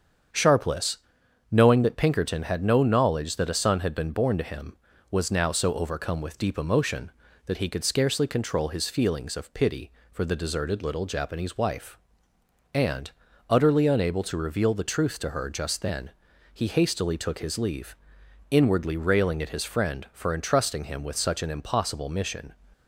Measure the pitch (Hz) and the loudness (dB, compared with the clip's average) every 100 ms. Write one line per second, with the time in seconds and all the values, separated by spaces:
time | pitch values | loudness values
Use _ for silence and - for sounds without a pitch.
0 | _ _ _ - 156 147 - 69 - - | _ _ _ 2 4 6 2 -2 -4 -6
1 | _ _ _ _ _ 110 117 123 117 - | _ _ _ _ _ 8 8 8 4 2
2 | 156 135 85 82 - 87 101 123 135 113 | 2 2 -2 -4 -4 -2 4 4 4 4
3 | 127 80 76 - 90 82 110 92 87 76 | 4 2 -4 -2 -2 2 2 2 0 -2
4 | 80 80 127 95 80 73 - - _ _ | -4 0 0 0 -2 -8 -12 -16 _ _
5 | _ 95 90 95 85 - 95 - 82 80 | _ -2 0 2 2 2 0 0 -4 -4
6 | - 82 76 - 98 - 78 123 143 65 | -4 -4 -6 -4 -4 -2 0 2 0 -6
7 | 65 _ _ _ - 92 90 90 - - | -10 _ _ _ -6 -4 -2 -2 -2 0
8 | 135 - 143 120 113 85 78 82 - - | 0 0 0 -2 -2 -2 -2 -4 -4 0
9 | 107 76 62 - - - 123 67 60 _ | 0 0 -6 -10 -10 0 0 0 -12 _
10 | _ - 85 82 82 78 73 98 80 78 | _ -6 -2 -2 -2 -2 -2 -2 -4 -4
11 | 92 76 71 85 90 - 113 71 - - | -4 -4 -4 -6 -6 -2 -4 -4 -14 -20
12 | _ _ _ _ _ _ _ 139 113 67 | _ _ _ _ _ _ _ -2 -2 -2
13 | 71 _ _ _ - 117 151 147 147 135 | -10 _ _ _ 0 4 6 4 4 4
14 | 87 90 - 85 80 80 110 104 90 - | 2 0 -2 -4 -2 0 0 0 -2 0
15 | 156 - 78 69 67 - 76 - - 71 | -2 -2 -6 -6 -6 -6 -6 -4 -4 -6
16 | 65 _ _ _ _ - 110 - 170 - | -8 _ _ _ _ -6 -2 2 0 0
17 | 87 82 - 78 80 110 113 69 - - | -2 -2 -4 -6 -6 -4 -4 -4 -12 -20
18 | - - - - - 143 135 95 80 80 | -20 -20 -20 -20 2 4 6 4 0 -2
19 | 85 98 95 80 76 - - 117 92 67 | 2 4 2 0 -4 -6 -4 -2 -2 -4
20 | - - 87 82 - 139 - 78 73 71 | -12 -6 -4 -4 2 2 2 -6 -8 -8
21 | 73 76 - 82 82 76 - 120 - 76 | -6 -4 -2 -2 -4 -6 -2 -2 -2 -6
22 | 71 90 95 - - - - _ | -6 -4 -4 -8 -12 -20 -20 _